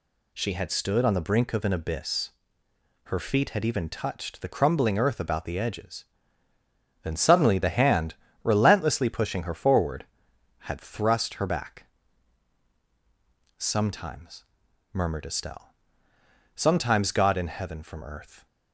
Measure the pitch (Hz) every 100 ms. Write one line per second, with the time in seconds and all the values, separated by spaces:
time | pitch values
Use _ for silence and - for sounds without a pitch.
0 | _ _ _ - 104 87 90 - - 104
1 | 123 95 82 107 120 110 104 90 82 73
2 | - - - _ _ _ _ _ _ _
3 | - 92 - 139 135 107 113 110 80 -
4 | 135 - - - - - 147 165 117 101
5 | 131 127 82 80 - 87 117 95 - -
6 | _ _ _ _ _ _ _ _ _ _
7 | - 78 - 175 135 95 90 - 139 95
8 | 80 - _ _ 113 104 127 196 156 -
9 | 120 - 107 92 85 82 135 131 78 64
10 | - _ _ _ _ _ - 71 - -
11 | 107 113 - - 95 78 - - _ _
12 | _ _ _ _ _ _ _ _ _ _
13 | _ _ _ _ _ _ - 107 107 -
14 | 85 - 82 - _ _ _ _ _ 92
15 | 85 78 71 - - - - _ _ _
16 | _ _ _ _ _ - 151 170 120 107
17 | 98 - 98 92 87 - 92 80 80 80
18 | 73 76 - - _ _ _